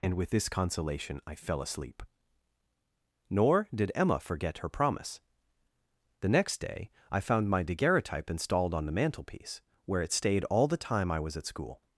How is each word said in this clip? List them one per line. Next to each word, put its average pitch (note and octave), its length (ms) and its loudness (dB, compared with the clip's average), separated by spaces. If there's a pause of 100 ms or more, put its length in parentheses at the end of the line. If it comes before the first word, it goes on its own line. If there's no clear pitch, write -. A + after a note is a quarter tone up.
And F#2 120 2
with F2 160 0
this A2 200 2
consolation D#2 760 -2
I D2+ 80 -8
fell D2+ 260 -2
asleep. C2+ 420 -8 (1300)
Nor C#3+ 460 4
did G#2 200 0
Emma C#3+ 240 2
forget E2 400 -4
her E2+ 100 -6
promise. - 520 -2 (1000)
The F#2 80 0
next E3 300 4
day - 320 -8 (200)
I G2 100 2
found A2 280 2
my F#2 140 4
daguerreotype F2+ 680 0
installed F2+ 440 0
on D#2 100 0
the D2+ 60 -2
mantelpiece, - 680 -4 (240)
where F#2 160 0
it D#2+ 120 -2
stayed G2 320 2
all A#2+ 220 4
the E3 100 0
time G2 340 0
I D#2+ 80 0
was D#2 180 -4
at D#2+ 100 -8
school. B1 340 -10 (160)